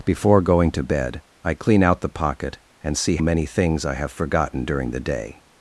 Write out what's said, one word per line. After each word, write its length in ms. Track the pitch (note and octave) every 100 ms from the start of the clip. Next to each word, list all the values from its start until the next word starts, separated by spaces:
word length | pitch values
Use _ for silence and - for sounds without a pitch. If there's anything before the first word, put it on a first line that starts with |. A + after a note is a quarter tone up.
Before 380 | - E2+ G#2 G#2
going 300 | F2 F2 E2+
to 120 | D2+
bed 380 | C2 D2 B1+ D2 _ _
I 100 | E2+
clean 300 | D#2 - G#2
out 180 | F2+ F2+
the 80 | D2+
pocket 480 | - D#2 C#2 C#2 - _ _
and 140 | D#2 D2+
see 200 | - E2
many 240 | D#2+ E2
things 400 | D2+ - F2 D#2
I 80 | D2
have 180 | C#2 C#2+
forgotten 540 | - D#2 D#2+ D#2 C#2
during 260 | B1+ C#2 B1
the 80 | B1
day. 440 | B1 B1+ A1 - _ _